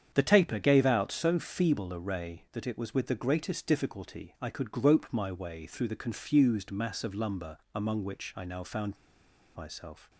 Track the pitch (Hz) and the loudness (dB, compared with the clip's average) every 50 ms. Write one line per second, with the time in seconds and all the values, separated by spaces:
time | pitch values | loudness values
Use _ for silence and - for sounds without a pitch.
0 | _ _ _ - 139 - 208 202 175 - 117 104 - 143 139 139 131 135 123 107 | _ _ _ 2 6 8 6 6 6 4 -2 2 4 6 6 8 6 6 4 4
1 | 98 - - - - 165 175 170 - - - - 180 165 147 - 95 90 90 87 | 2 -2 -4 -2 0 2 2 0 -2 -6 -2 0 2 2 2 2 0 -6 -6 -6
2 | 87 98 95 87 85 85 85 85 _ _ _ 117 - 127 110 - 117 110 - 135 | -4 -4 -4 -4 -4 -8 -10 -12 _ _ _ -6 -6 -6 -6 -6 -8 -2 -2 -2
3 | 120 - 127 110 - 123 147 165 - - 165 - - - 160 - 139 - - 101 | 0 0 -4 -2 0 0 0 0 0 -4 -6 -6 0 0 2 2 2 -4 -4 -10
4 | 92 - - 82 87 85 _ _ 123 117 - - 127 107 - 120 110 143 156 156 | -12 -10 -12 -14 -14 -14 _ _ -8 -8 -4 -6 -6 -4 -4 2 4 4 4 4
5 | - - - 113 101 95 92 85 92 87 82 82 80 - - - 123 107 110 - | 2 -2 -4 -4 -2 -4 -4 -6 -8 -8 -8 -10 -12 -14 -6 -4 -4 -4 -4 -6
6 | - 120 107 - - - 147 147 139 123 113 104 95 - 98 101 117 113 101 - | -6 -8 -8 -8 -6 4 6 6 6 6 4 0 -4 -4 -4 -4 -4 -4 -4 -6
7 | - 107 95 101 110 104 98 90 85 78 78 _ _ _ _ 101 104 107 110 110 | -6 -6 -4 -2 -2 -2 -2 -4 -6 -10 -12 _ _ _ _ -4 -2 0 -2 -2
8 | 95 98 98 - - - - - 92 90 90 90 90 - - 110 104 104 95 _ | -2 -4 -6 -8 -10 -12 -10 -10 -8 -8 -8 -8 -8 -6 -4 -4 -4 -4 -6 _
9 | _ _ _ _ _ _ _ _ _ _ _ - 80 78 - - - 80 78 - | _ _ _ _ _ _ _ _ _ _ _ -14 -12 -12 -12 -12 -12 -14 -14 -16
10 | - _ _ | -20 _ _